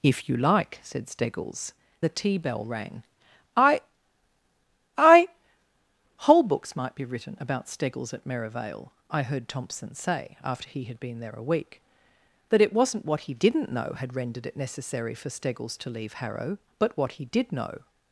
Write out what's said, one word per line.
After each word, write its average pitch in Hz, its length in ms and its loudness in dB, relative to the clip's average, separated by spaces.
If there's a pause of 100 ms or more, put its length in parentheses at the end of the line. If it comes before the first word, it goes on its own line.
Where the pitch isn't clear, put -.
"If 139 240 4
you 127 80 0
like," 156 460 2
said - 280 -10
Steggles. - 640 -6 (300)
The 160 80 2
tea 196 260 -2
bell 117 300 -4
rang. 113 360 -8 (540)
I 277 240 6 (1120)
I 330 340 10 (880)
Whole 320 260 8
books - 340 -2
might 131 180 -4
be 135 120 -8
written - 320 -8
about 127 300 -4
Steggles 127 440 -4
at - 140 -12
Merivale. 113 680 -8 (160)
I 151 140 0
heard 127 260 -4
Thompson - 460 -10
say, - 480 -4
after - 260 -6
he 131 180 -8
had 117 120 -12
been 120 220 -10
there 113 160 -10
a 113 80 -12
week, 160 360 -4 (680)
that 214 120 6
it 202 120 4
wasn't 233 320 0
what 151 240 -2
he 135 40 -6
didn't 233 360 2
know - 260 -4
had 123 200 -8
rendered 123 320 -6
it - 80 -10
necessary 123 580 -6
for - 160 -10
Steggles 120 480 -6
to - 120 -10
leave 110 240 -8
Harrow, 127 440 -6 (220)
but 220 180 2
what 135 140 -2
he 139 140 -12
did 240 260 0
know. - 300 -6 (300)